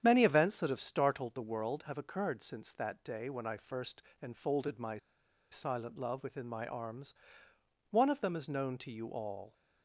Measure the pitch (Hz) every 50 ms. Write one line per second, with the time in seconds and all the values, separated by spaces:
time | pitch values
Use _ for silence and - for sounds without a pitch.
0 | - 233 247 254 240 180 135 151 160 196 - - 175 147 131 - - - - 156
1 | 143 139 135 - 131 117 _ 131 113 110 113 110 110 113 131 151 - 147 139 147
2 | 139 - - 190 202 180 127 104 - - - 110 - - - - 120 107 - _
3 | _ - 120 110 117 135 139 123 113 110 110 101 - - 135 127 123 - - -
4 | _ - _ _ - 123 117 - - 143 143 143 127 143 123 113 120 113 107 104
5 | _ _ _ _ _ _ _ _ _ _ - - - 147 127 120 113 120 160 147
6 | 127 120 127 135 - 131 - 143 123 120 117 110 117 - - 123 117 113 113 127
7 | 143 - - _ _ - - - - _ _ _ _ _ _ _ _ _ - 220
8 | 262 277 285 - - 190 175 165 139 - 139 135 135 131 127 123 - 139 113 110
9 | 113 113 - 117 110 104 98 98 98 110 _ _ _ _ _ _